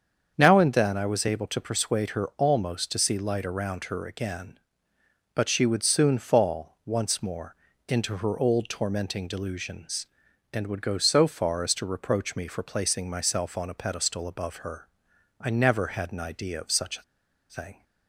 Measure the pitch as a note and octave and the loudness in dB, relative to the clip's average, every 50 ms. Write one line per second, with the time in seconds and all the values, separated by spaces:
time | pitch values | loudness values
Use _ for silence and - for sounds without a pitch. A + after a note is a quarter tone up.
0 | _ _ _ _ _ _ _ - D3 D#3+ F#3+ G3 F3+ C#3+ B2 B2 G#2+ G2+ G2 G2 | _ _ _ _ _ _ _ 8 10 10 10 10 8 6 6 4 2 4 2 0
1 | G2+ G2+ G#2 G2+ - A2 A2 G#2+ A2 - - A#2 - - A2+ - - - A#2+ G#2+ | 0 0 0 0 0 0 0 -2 -4 -4 -4 -6 -4 -2 -2 -2 0 0 0 -2
2 | G#2+ - - A2 G2+ - _ - C#3+ D3 D3 A#2+ F#2+ F2 F2 - - - - A2+ | -2 -2 -2 -4 -4 -4 _ 0 2 4 4 2 0 -2 -4 -6 -6 -4 0 0
3 | - - A2+ G2 G2 G#2 G2+ G2+ F#2 F#2 F2+ F#2+ G2+ G2 F#2+ F2+ - - G2+ F2+ | 2 2 0 0 0 -2 -2 -2 -2 -4 -4 -2 -2 -4 -4 -6 -6 -6 -6 -6
4 | F2+ F2+ - - B2 G#2 F2+ F2 G2 - - _ _ _ _ _ _ _ _ _ | -6 -8 -8 -6 -6 -6 -6 -8 -12 -16 -20 _ _ _ _ _ _ _ _ _
5 | _ _ _ _ _ _ _ - A#2 - - - C3 A#2 A2+ G#2 - - - - | _ _ _ _ _ _ _ -2 0 0 2 2 2 2 2 2 2 2 4 6
6 | D3+ C#3+ C3+ A#2 - - - A#2 G#2 F2 E2 D#2+ D#2 - _ _ _ G#2+ A2 A#2 | 4 4 4 0 2 4 6 6 6 4 0 -6 -8 -14 _ _ _ -4 -2 -2
7 | A2+ - - - - F#2+ F2 E2 E2 - - _ _ _ _ _ _ - C3 A#2+ | 0 -2 -4 -4 -4 -6 -6 -8 -10 -14 -16 _ _ _ _ _ _ 0 0 0
8 | A2 - G#2+ F2+ A2 G#2+ G2+ - C3 B2 A#2 A#2 A2 - - - A2+ G2+ G2 G#2 | 0 -2 -4 -2 -2 -2 -2 2 2 2 2 2 0 -4 -4 -4 -2 -2 0 -2
9 | G2+ F#2+ - G#2 F#2 F2 G2+ F#2+ G2 F#2+ F#2 F2+ - - F2 F2 E2+ - - - | -2 -4 -4 -6 -6 -6 -6 -6 -4 -6 -6 -6 -8 -10 -12 -14 -12 -10 -10 -10
10 | - _ _ _ _ _ _ _ _ _ - A2+ G2+ G2+ G#2 G2 - G#2+ G2+ F#2 | -10 _ _ _ _ _ _ _ _ _ -6 -6 -4 -4 -6 -4 -4 -4 -2 2
11 | - - - D3 D#3+ D#3 - - - E2+ E2+ F2 F2 F2 - - G2+ F#2 F#2+ F2+ | 2 4 6 6 4 4 2 -2 -2 0 0 -2 -2 -2 -2 -2 -2 -6 -6 -6
12 | - - A2+ G2+ F#2+ - - - F2 E2 - - F2+ - - G#2+ G2 - - F#2+ | 0 0 0 0 0 -4 -8 -8 -8 -6 -8 -10 -10 -6 -4 -2 -2 -2 -2 -2
13 | F2+ F2+ F2 F2+ - - - G2 F2 E2+ - F#2+ F2 F2+ F2 - - G#2 F2+ F2 | -4 -6 -6 -2 -2 0 0 0 -4 -4 -6 -8 -8 -6 -10 -8 -6 -6 -4 -2
14 | - - - F2 E2+ F2+ F2 - F2 E2+ - - - F2 E2 - - _ _ _ | -4 -4 -2 -4 -8 -8 -6 -6 -8 -8 -8 -10 -10 -10 -10 -10 -14 _ _ _
15 | _ _ _ _ _ _ _ _ - A#2 A2+ A#2 B2+ C3 A2+ G#2 F#2 E2 - - | _ _ _ _ _ _ _ _ -4 -2 2 4 4 4 4 2 -2 -2 -4 -6
16 | F2 E2+ F#2 F2 E2 E2 D#2+ - G2+ F#2 E2+ D#2 - - - - - - - - | -6 -6 -6 -8 -8 -8 -8 -8 -8 -6 -6 -8 -4 -2 -2 -2 -2 -4 -10 -12
17 | _ _ _ _ _ _ _ _ _ _ - - E2 F#2 F2 _ _ _ _ _ | _ _ _ _ _ _ _ _ _ _ -12 -12 -12 -12 -18 _ _ _ _ _
18 | _ | _